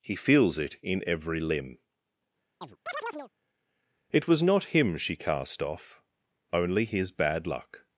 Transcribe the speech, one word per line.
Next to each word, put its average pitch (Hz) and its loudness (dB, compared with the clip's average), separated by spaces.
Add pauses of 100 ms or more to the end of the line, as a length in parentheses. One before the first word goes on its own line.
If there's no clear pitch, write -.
He 101 -6
feels 110 4
it 73 -4
in 92 -2
every 82 -2
limb. 73 -2 (2250)
It - 0
was 160 4
not 190 2
him 104 2
she - -4
cast - -4
off, - -8 (500)
only 87 2
his 95 -2
bad 80 0
luck. - -8 (120)